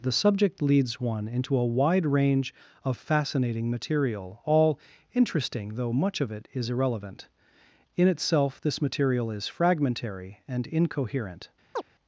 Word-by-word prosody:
The 130 0 -1
subject 200 +1 +3
leads 140 -3 +3
one 110 -4 -3
into 125 +4 -1
a 120 -2 +2
wide 145 +9 +3
range 140 -2 +2 0.3
of 130 -3 -1
fascinating 130 -7 0
material, 120 -5 -2
all 155 -1 +4 0.3
interesting 130 - 0
though 120 -1 -2
much 180 +7 0
of 135 - -1
it 105 0 -10
is 125 -2 -3
irrelevant. 120 -6 -3 0.7
In 180 +1 +6
itself 150 -5 +2
this 150 0 -2
material 130 -4 +1
is 105 -1 -5
fragmentary 120 - -1
and 125 -2 -3
incoherent. 135 - -2
130 Hz, 135 wpm, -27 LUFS, 115-150 Hz, 0.7 s, In